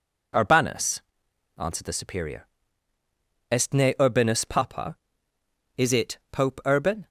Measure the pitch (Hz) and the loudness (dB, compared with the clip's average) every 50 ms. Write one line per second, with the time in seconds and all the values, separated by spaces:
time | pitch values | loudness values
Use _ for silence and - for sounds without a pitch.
0 | _ _ _ _ _ _ - 113 107 - 160 160 127 69 - - - - - - | _ _ _ _ _ _ 0 0 4 6 6 4 4 2 -6 -6 -6 -6 -6 -8
1 | _ _ _ _ _ _ _ _ _ _ _ - 82 80 82 - - 85 82 - | _ _ _ _ _ _ _ _ _ _ _ -8 -6 -6 -6 -6 -8 -8 -8 -8
2 | - - - 92 82 76 64 53 - _ _ _ _ _ _ _ _ _ _ _ | -8 -8 -6 -6 -6 -6 -8 -12 -16 _ _ _ _ _ _ _ _ _ _ _
3 | _ _ _ _ _ _ _ _ _ _ 117 123 - - - 139 135 131 - - | _ _ _ _ _ _ _ _ _ _ -2 -2 0 0 2 2 2 2 4 4
4 | 139 127 107 127 120 113 113 - - _ - 139 127 - - - - - 160 _ | 2 4 4 2 2 2 2 -2 -4 _ -2 -2 -2 -2 -6 -10 -10 -10 -12 _
5 | _ _ _ _ _ _ _ _ _ _ _ _ _ _ _ - 127 120 127 117 | _ _ _ _ _ _ _ _ _ _ _ _ _ _ _ -2 0 2 2 0
6 | 107 - - _ _ _ - - 135 135 - - - 139 139 143 143 185 214 220 | 0 -2 -10 _ _ _ -4 -2 -2 -2 -2 -4 -2 0 0 2 0 -2 -4 -4
7 | 165 _ | -10 _